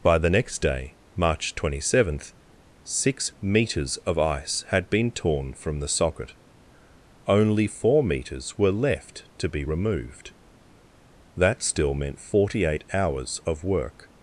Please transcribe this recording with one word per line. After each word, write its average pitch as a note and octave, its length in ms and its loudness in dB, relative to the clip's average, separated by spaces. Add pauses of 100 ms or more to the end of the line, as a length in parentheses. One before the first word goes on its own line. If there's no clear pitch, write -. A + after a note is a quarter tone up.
By E2+ 140 6
the E2 140 2
next A2 320 0
day, C2 320 -4 (200)
March E2 380 0
twenty C#2+ 340 -4
seventh, F2 460 0 (480)
six - 580 -4
meters G2+ 580 0
of F2 200 -2
ice D2+ 520 -2
had F#2 200 0
been A#2 220 2
torn C#2 420 -2
from D2+ 260 -6
the C#2+ 80 -6
socket. - 460 -2 (920)
Only G#2+ 400 4
four C#3 360 2
meters C2+ 540 -4
were G2 140 4
left G#2+ 640 -4
to - 100 -2
be D#2 160 -4
removed. D#2 680 -4 (1040)
That F#2 260 2
still C#2+ 320 0
meant C#2+ 260 -4
forty G2+ 440 2
eight D#2 200 0 (100)
hours E2+ 500 -2
of E2 200 -4
work. F2+ 580 -4